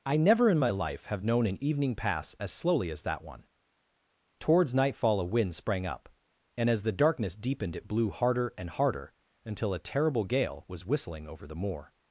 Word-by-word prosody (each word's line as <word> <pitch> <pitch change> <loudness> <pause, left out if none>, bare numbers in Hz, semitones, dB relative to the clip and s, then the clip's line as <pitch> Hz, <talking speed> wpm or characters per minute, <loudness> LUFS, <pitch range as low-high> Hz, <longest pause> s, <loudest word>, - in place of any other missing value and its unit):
I 140 +2 +1
never 225 +9 +6
in 180 - +4
my 130 -5 +3
life 95 -1 -4
have 105 -2 -5
known 115 +2 +2
an 95 +2 -3
evening 145 -2 0
pass - - -2
as - - +2
slowly 170 - +2
as 80 - -5
that - - -4
one. - - -15 0.9
Towards 160 -4 +4
nightfall 130 -5 +2
a 90 - -2
wind 105 -1 0
sprang 95 +3 -1
up, 90 - -7 0.5
and 120 0 +2
as 110 -3 +2
the 110 +2 0
darkness 115 - +2
deepened 105 - -4
it - - -10
blew 110 0 0
harder 125 +2 0
and 90 -2 -8
harder, - - -1 0.3
until 105 -3 -3
a - - -6
terrible 140 - 0
gale 130 +7 -2
was 90 -1 -10
whistling 85 - -1
over 80 +1 -13
the 80 +1 -12
moor. 90 -4 -6
115 Hz, 200 wpm, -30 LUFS, 95-135 Hz, 0.9 s, never